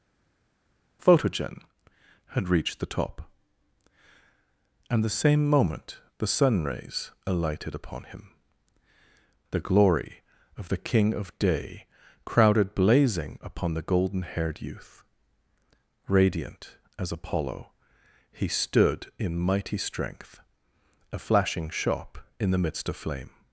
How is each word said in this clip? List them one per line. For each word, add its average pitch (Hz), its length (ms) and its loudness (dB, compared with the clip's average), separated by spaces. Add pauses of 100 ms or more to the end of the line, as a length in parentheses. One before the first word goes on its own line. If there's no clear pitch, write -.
(1000)
Photogen - 640 2 (720)
had 95 140 0
reached 82 300 2
the - 140 -6
top, - 380 -6 (1600)
and 113 120 2
the 110 140 -2
same 147 320 4
moment 127 500 0 (200)
the 107 80 -2
sun 117 360 2
rays - 480 -8 (160)
alighted 82 480 -2
upon - 300 -10
him: - 300 -18 (1160)
the 90 140 -2
glory 92 560 2 (380)
of 90 100 -12
the 95 80 -2
king 107 380 0
of 98 240 -8
day 90 480 -2 (380)
crowded 107 500 4
blazing 104 680 2
upon 87 340 -4
the 80 120 -6
golden 92 360 0
haired 82 380 -6
youth. - 440 -14 (1040)
Radiant 92 680 2 (220)
as 87 160 -6
Apollo, 71 580 -6 (580)
he - 200 -4
stood - 680 2
in 85 220 -4
mighty 95 380 -2
strength, - 640 -10 (720)
a - 60 -8
flashing 98 500 0
shop - 500 -6 (220)
in 95 100 2
the 92 140 2
midst - 240 -4
of - 80 -6
flame. 69 360 -8 (200)